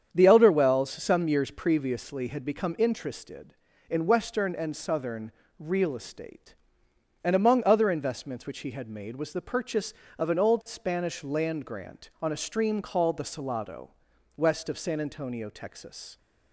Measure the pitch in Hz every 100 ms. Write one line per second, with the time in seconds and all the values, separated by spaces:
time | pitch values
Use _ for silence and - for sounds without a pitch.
0 | _ 160 185 226 220 151 135 131 135 -
1 | - 180 165 147 135 - 175 156 135 120
2 | - 139 127 143 131 143 175 - 233 220
3 | 147 - - 69 - _ _ _ _ 165
4 | 165 226 - 220 190 175 160 143 - 156
5 | 127 113 110 _ _ _ 151 190 180 123
6 | - - - - - _ _ _ _ _
7 | _ _ 175 185 220 254 196 214 214 165
8 | 131 120 151 123 - 131 143 120 113 107
9 | 104 127 151 180 - 254 240 220 - -
10 | - - 160 170 214 233 - - 185 175
11 | 175 - 139 151 160 160 123 107 90 -
12 | - _ 160 151 - 220 220 214 - 185
13 | 165 151 139 - 135 117 98 69 65 _
14 | _ _ _ - 160 151 - 135 - 156
15 | 147 - 135 120 107 - 101 - - -
16 | - - _ _ _